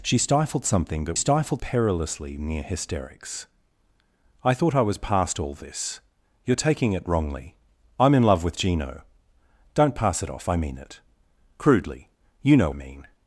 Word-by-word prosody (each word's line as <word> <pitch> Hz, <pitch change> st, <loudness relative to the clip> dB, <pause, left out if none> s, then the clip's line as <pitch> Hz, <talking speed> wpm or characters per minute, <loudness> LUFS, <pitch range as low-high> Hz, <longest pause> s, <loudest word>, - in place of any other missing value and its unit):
She 125 Hz, -, +2 dB
stifled 145 Hz, +2 st, +1 dB
something 80 Hz, -5 st, 0 dB
that 85 Hz, +1 st, -2 dB
stifled 140 Hz, -, +1 dB
perilously 85 Hz, -, -2 dB
near 75 Hz, -1 st, -6 dB
hysterics. 65 Hz, -2 st, -8 dB, 1.0 s
"I 125 Hz, 0 st, +4 dB
thought 155 Hz, +2 st, +1 dB
I 130 Hz, -, +5 dB
was 100 Hz, -5 st, 0 dB
past -, -, -1 dB
all 70 Hz, 0 st, -5 dB
this. -, -, -7 dB, 0.5 s
You're 125 Hz, +5 st, +2 dB
taking 125 Hz, -9 st, +1 dB
it 90 Hz, -1 st, -6 dB
wrongly. 75 Hz, -6 st, -3 dB, 0.4 s
I'm 135 Hz, +3 st, +7 dB
in 125 Hz, -3 st, +6 dB
love 95 Hz, -6 st, +5 dB
with 85 Hz, -, -3 dB
Gino 80 Hz, -8 st, -2 dB, 0.7 s
don't 150 Hz, -3 st, +4 dB
pass 105 Hz, -6 st, 0 dB
it -, -, -6 dB
off -, -, -11 dB
I 90 Hz, -, +1 dB
mean 75 Hz, -6 st, -4 dB
it 70 Hz, -, -18 dB, 0.6 s
crudely -, -, +2 dB, 0.3 s
you 145 Hz, +2 st, +7 dB
know 105 Hz, -, +5 dB
mean. 70 Hz, 0 st, -16 dB
90 Hz, 160 wpm, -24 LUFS, 75-125 Hz, 1.0 s, I'm